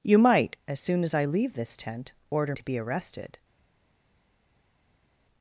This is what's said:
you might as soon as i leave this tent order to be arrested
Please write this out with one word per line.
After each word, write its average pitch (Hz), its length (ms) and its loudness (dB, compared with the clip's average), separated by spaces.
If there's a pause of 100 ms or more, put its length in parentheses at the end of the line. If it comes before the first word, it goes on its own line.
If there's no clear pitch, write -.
you 208 140 6
might 220 380 4 (120)
as 139 120 -2
soon 180 240 0
as 160 100 -2
i 147 120 0
leave 202 280 -2
this 117 240 -6
tent 117 340 -10 (200)
order 147 240 -2
to 135 100 -10
be 131 140 -6
arrested 117 600 -8 (2000)